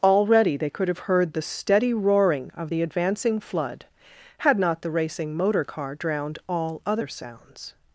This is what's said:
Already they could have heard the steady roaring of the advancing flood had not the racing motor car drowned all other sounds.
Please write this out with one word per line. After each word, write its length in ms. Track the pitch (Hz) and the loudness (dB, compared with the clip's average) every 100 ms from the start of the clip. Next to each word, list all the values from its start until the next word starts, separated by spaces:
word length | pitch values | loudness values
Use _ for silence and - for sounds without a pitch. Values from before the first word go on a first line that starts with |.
Already 540 | 190 196 208 226 202 143 | 6 4 6 4 4 0
they 120 | 151 | -4
could 180 | - 185 | -2 -2
have 120 | 175 | -2
heard 340 | - 185 175 | 2 2 2
the 80 | 160 | -2
steady 520 | - - - 202 247 | -6 -8 2 2 4
roaring 580 | 226 196 202 196 143 127 | 0 2 4 4 2 -4
of 160 | - 160 | -10 -4
the 140 | 165 | -2
advancing 580 | 165 175 180 202 240 220 | -2 0 -2 0 -2 -2
flood 460 | - 175 135 123 - _ - - - _ | -4 -4 -4 -8 -18 _ -20 -20 -20 _
had 200 | 311 220 | 2 2
not 240 | 180 165 | 2 0
the 80 | 165 | -2
racing 440 | 160 160 - 151 | -2 -2 -4 -6
motor 300 | 156 190 202 | -2 0 0
car 320 | 147 - 139 147 | -2 -6 -8 -6
drowned 420 | 165 151 147 151 - | -4 -2 -4 -8 -6
all 340 | 175 160 160 - | -4 -4 -6 -4
other 220 | 214 139 | -4 -4
sounds. 680 | - 120 117 - - - _ _ | -10 -14 -16 -20 -20 -20 _ _